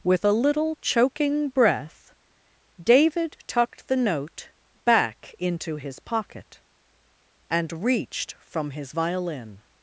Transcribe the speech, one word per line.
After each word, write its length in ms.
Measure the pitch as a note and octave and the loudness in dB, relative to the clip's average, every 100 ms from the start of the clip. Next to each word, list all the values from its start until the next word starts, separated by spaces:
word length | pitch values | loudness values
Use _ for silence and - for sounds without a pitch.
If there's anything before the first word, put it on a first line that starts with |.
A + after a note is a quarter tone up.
With 220 | F3+ F#3 | 2 2
a 60 | G#3 | 2
little 460 | G#3+ C#4 D4 D#4+ D#4 | 2 2 0 -2 -4
choking 680 | - A#3+ C4 - C#4+ D4 D4 | -2 2 2 2 -2 0 -2
breath, 640 | C4+ A3 A#2+ D3+ _ _ _ _ _ _ _ _ - | 2 4 2 -6 _ _ _ _ _ _ _ _ -8
David 560 | E3+ B3+ D#4 E4+ E4 - | 4 6 6 0 -6 -8
tucked 420 | - A#3+ A#3+ - - | -4 -2 -2 -4 -4
the 80 | |
note 540 | C4 A#3 D#3 D3 - - _ _ _ | 0 0 0 -4 -12 -20 _ _ _
back 520 | - A3+ A#2 - - - | 2 4 2 -6 -20 -6
into 380 | F3+ E3+ - | -4 -4 -6
his 240 | D3+ C3+ C3 | -6 -8 -10
pocket 640 | - A3+ - G2+ - - _ _ _ _ _ _ _ _ _ | -4 -4 -4 -14 -16 -20 _ _ _ _ _ _ _ _ _
and 320 | E3+ E3 D#3+ | -2 -2 -4
reached 520 | A3 B3 B2 - - - | 0 0 -2 -8 -10 -12
from 320 | _ E3 D3 | _ -6 -4
his 220 | C#3+ C#3 | -6 -6
violin. 720 | D#3+ E3 F#3 F3 C#3+ A2+ G2+ _ _ | -4 -2 -2 -4 -8 -12 -16 _ _